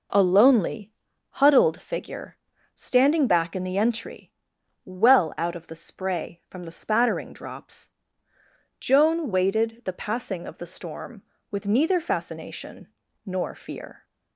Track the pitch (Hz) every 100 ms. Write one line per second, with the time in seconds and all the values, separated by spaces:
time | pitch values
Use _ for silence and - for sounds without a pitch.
0 | _ 208 185 190 262 247 160 - - _
1 | _ _ _ - 285 277 170 160 - 175
2 | - 120 - _ _ _ _ - - 247
3 | 277 320 247 175 165 185 185 185 226 220
4 | - - - _ _ _ _ _ - 185
5 | 233 247 160 - 170 170 - 160 - -
6 | 190 175 147 175 _ 180 170 - - 214
7 | 247 175 - - 127 131 - - - _
8 | _ _ _ _ _ _ _ _ - 269
9 | 320 330 294 185 190 214 226 226 - -
10 | - 185 - 175 127 - 175 - 165 151
11 | 156 175 _ _ _ 202 202 220 320 370
12 | 311 180 - 165 95 - - - - _
13 | _ _ 202 185 151 - - 147 - -
14 | _ _ _